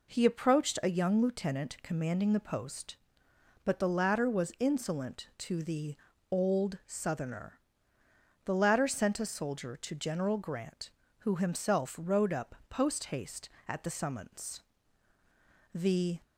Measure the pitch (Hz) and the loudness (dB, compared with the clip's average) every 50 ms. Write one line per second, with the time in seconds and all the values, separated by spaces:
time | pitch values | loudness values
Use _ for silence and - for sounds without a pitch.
0 | _ _ - 240 233 226 233 - - 254 254 302 302 - - - - 185 175 175 | _ _ 2 4 4 4 4 4 6 6 6 6 4 0 -4 0 0 0 2 2
1 | 175 180 202 220 233 254 247 - - 160 135 135 147 - - - - - 170 160 | 2 4 4 4 4 2 0 -2 -2 -2 -2 -2 -4 -8 -10 -14 -8 -4 -2 0
2 | 160 160 175 185 202 208 214 208 - - - 117 113 139 - - - - - _ | 0 0 2 2 2 2 2 2 0 -2 -4 -4 -4 -6 -10 -12 -12 -14 -16 _
3 | _ _ _ _ _ _ _ _ _ _ _ _ _ 196 185 - 190 180 180 175 | _ _ _ _ _ _ _ _ _ _ _ _ _ -2 0 2 0 0 2 2
4 | 185 190 208 220 240 254 220 190 175 - - _ 247 277 294 254 - - 165 143 | 2 2 2 2 2 2 2 0 0 -2 -2 _ 0 0 0 0 -2 -4 -4 -4
5 | 131 120 - - - - _ - - - 185 165 160 165 160 151 151 151 147 _ | -4 -6 -10 -12 -16 -18 _ -16 -6 -4 -4 -4 -2 -4 -6 -6 -6 -8 -10 _
6 | - _ _ _ _ _ 190 185 185 190 190 190 196 202 196 - _ - - - | -18 _ _ _ _ _ 0 2 2 2 2 2 2 0 -4 -8 _ -14 -14 -6
7 | - 170 156 - 139 127 117 104 - - - _ _ _ _ _ _ _ _ _ | -4 -4 -2 -2 -6 -8 -8 -10 -12 -14 -18 _ _ _ _ _ _ _ _ _
8 | _ _ _ _ _ _ _ _ _ - 190 185 202 202 214 233 269 269 - - | _ _ _ _ _ _ _ _ _ 0 2 4 6 6 6 6 4 0 2 2
9 | 214 208 208 - 220 - - - 160 143 143 143 - 123 120 - - - 175 147 | 2 0 2 0 -4 -6 -6 -6 -4 -4 -4 -6 -8 -10 -10 -10 -8 -10 -8 -6
10 | - 160 156 175 185 202 214 208 185 - 143 117 113 - - _ - - _ _ | -4 -4 -2 -2 0 0 -2 -2 -4 -6 -6 -6 -8 -12 -14 _ -16 -16 _ _
11 | _ _ _ _ - 220 190 160 190 180 170 - - - 202 160 131 - - - | _ _ _ _ -2 -2 0 2 0 0 0 -2 0 2 2 2 2 -2 -8 -10
12 | 165 175 196 208 214 196 160 127 117 - - - - _ - - 269 302 285 - | -2 2 4 4 4 2 0 -2 -4 -8 -14 -20 -20 _ 0 2 2 2 2 -4
13 | - - - 131 101 - - - - - - - _ - 117 - - 170 - - | -6 -6 -6 -6 -6 -8 -12 -14 -16 -16 -20 -16 _ -8 -8 -6 -6 -8 -6 -4
14 | 180 147 135 107 90 - _ - - - - - _ _ _ _ _ _ _ _ | -6 -4 -4 -8 -10 -12 _ -14 -12 -12 -12 -14 _ _ _ _ _ _ _ _
15 | _ _ _ _ _ _ _ _ _ _ _ _ _ _ - 175 170 196 185 180 | _ _ _ _ _ _ _ _ _ _ _ _ _ _ -8 0 2 2 4 4
16 | 180 175 175 165 _ _ _ | 2 0 -2 -6 _ _ _